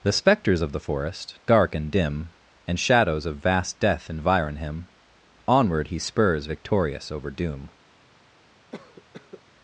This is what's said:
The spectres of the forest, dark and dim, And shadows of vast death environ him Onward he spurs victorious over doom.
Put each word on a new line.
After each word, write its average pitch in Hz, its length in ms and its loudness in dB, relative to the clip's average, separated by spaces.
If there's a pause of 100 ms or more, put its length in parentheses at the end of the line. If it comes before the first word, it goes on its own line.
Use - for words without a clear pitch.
The 101 80 2
spectres 101 520 2
of 76 80 -4
the 78 80 -6
forest, 76 680 -6
dark 104 300 4
and 78 160 -4
dim, 80 400 0 (340)
And 87 140 -2
shadows 85 460 2
of 73 160 -6
vast 92 400 0
death 95 280 0
environ 78 460 0
him 78 320 -8 (580)
Onward 95 420 2
he 82 120 -6
spurs 85 460 0
victorious 78 680 -4
over 69 180 -8
doom. 71 420 -6 (1900)